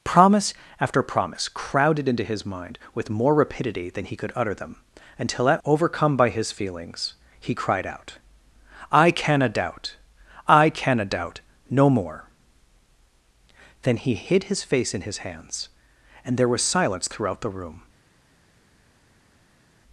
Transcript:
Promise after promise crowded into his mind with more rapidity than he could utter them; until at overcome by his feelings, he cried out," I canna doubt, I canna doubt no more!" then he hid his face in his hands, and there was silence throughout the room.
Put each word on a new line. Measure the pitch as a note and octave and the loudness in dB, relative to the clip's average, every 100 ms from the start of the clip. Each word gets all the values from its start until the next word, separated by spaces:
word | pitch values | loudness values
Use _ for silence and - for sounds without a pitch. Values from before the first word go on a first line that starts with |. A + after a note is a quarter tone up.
Promise | - F3 F#3+ G#3 G3 - - - | 4 6 8 6 0 -8 -20 -6
after | C3+ C#3 | -2 0
promise | - A2+ F2+ - - | 0 -2 -2 -6 -10
crowded | - - C#3 D3 D3+ C3+ | -10 -2 2 2 2 0
into | A#2 | -2
his | F#2+ G#2+ | -2 -6
mind | G#2 F#2 F2 - - | -6 -10 -12 -16 -12
with | A#2+ A2 | -10 -6
more | G#2+ B2+ | 0 2
rapidity | D3+ C3+ - B2+ F#2+ F2 | 4 2 -2 -6 -6 -8
than | G#2 | -10
he | G2 | -10
could | G2+ G#2 | -10 -8
utter | B2+ A2 | -4 -4
them; | F#2 D#2+ - _ - - - | -4 -10 -18 _ -20 -20 -10
until | B2 - B2+ | -8 0 2
at | D#3+ | 2
overcome | - D3+ E3+ - D3+ C3 | 2 0 0 0 0 2
by | B2 | 2
his | A2 G#2+ | 0 -6
feelings, | - G2 F2 F2 - - - - - | -6 -8 -8 -14 -12 -12 -12 -20 -12
he | - | -8
cried | A#2+ - G2 F2 | -4 -2 -2 -4
out," | D2 - - _ _ _ _ - - - | -10 -18 -20 _ _ _ _ -20 -20 2
I | D3 E3+ | 6 6
canna | E3 - C#3+ B2+ | 4 0 2 2
doubt, | G#2+ F2 - - - _ _ - - - | 0 -6 -8 -16 -16 _ _ -20 -8 6
I | D#3 D#3+ | 8 8
canna | - - A#2+ G2 | 2 0 0 0
doubt | F#2+ E2+ - _ _ _ | -4 -6 -12 _ _ _
no | B2 C#3+ | 4 6
more!" | B2 E2 D#2 - _ _ _ _ _ _ _ _ _ _ _ _ _ - _ | 4 -2 -12 -20 _ _ _ _ _ _ _ _ _ _ _ _ _ -20 _
then | - A2+ | -2 0
he | C3+ G#2+ | -2 -4
hid | - F#3+ | 0 -2
his | - G3+ | 0 -8
face | - C3+ A2+ | -2 -2 -2
in | A2 | -6
his | G#2 - | -8 -10
hands, | F#2+ E2 - - - _ _ _ _ - | -12 -14 -14 -12 -12 _ _ _ _ -16
and | - B2 | -4 2
there | B2 | 2
was | A#2 | 2
silence | - F#3 D#3 F2+ - | 0 0 0 -4 -8
throughout | - G2+ F#2 | -4 -4 -4
the | A2+ | -8
room. | F#2+ F2 E2 - _ _ _ _ _ _ _ _ _ _ _ _ _ _ _ _ _ _ _ _ | -10 -12 -14 -20 _ _ _ _ _ _ _ _ _ _ _ _ _ _ _ _ _ _ _ _